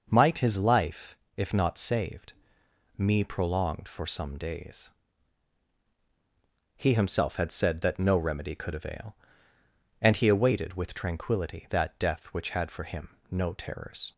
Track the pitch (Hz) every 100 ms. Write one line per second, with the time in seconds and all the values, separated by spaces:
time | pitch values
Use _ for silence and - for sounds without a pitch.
0 | - 113 151 165 123 101 104 120 78 -
1 | - - _ - 101 104 85 - - 117
2 | 95 - - - _ _ _ _ _ -
3 | 98 104 98 - 85 92 87 - 87 -
4 | 80 - 76 71 78 80 73 - - _
5 | _ _ _ _ _ _ _ _ _ _
6 | _ _ _ _ _ _ _ _ 131 113
7 | 98 - 73 - 85 - 90 82 92 -
8 | 95 92 80 73 78 73 - 78 80 -
9 | 110 - _ _ _ _ _ _ _ _
10 | 110 107 110 101 127 117 - 92 87 -
11 | 90 85 - 107 85 85 - 90 80 _
12 | 87 78 - 87 - 90 82 - 85 80
13 | 78 - _ 92 87 - - - - -
14 | -